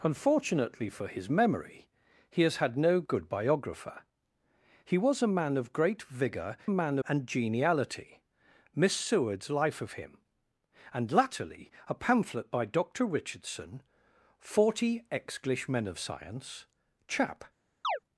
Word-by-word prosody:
Unfortunately 275 - +1
for - - -8
his - - -9
memory, - - +2 0.4
he 175 - +1
has 165 -1 +4
had 140 -6 +1
no 170 +5 +5
good 90 - -3
biographer. 140 +8 -1 0.8
He 180 - +1
was 265 +7 +3
a 240 - +5
man 165 -9 +1
of 125 -2 -4
great 170 +7 +2
vigour, 130 -5 -4
man 165 -8 +1
and 145 -3 0
geniality 125 +4 0 0.5
(Miss 195 +5 +4
Seward's 105 - 0
life 145 +1 +1
of - - -8
him, - - -13 0.7
and 120 -2 -3
latterly 260 +2 +1 0.2
a - - -3
pamphlet 220 - +1
by 120 -1 0
Doctor 175 - 0
Richardson; - - -5 0.6
forty 225 +2 +2
EXGLISH 130 -2 -3
MEN 120 -5 0
OF 90 -4 -8
SCIENCE, - - -9 0.4
chap. - - -1
155 Hz, 125 wpm, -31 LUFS, 125-195 Hz, 0.8 s, no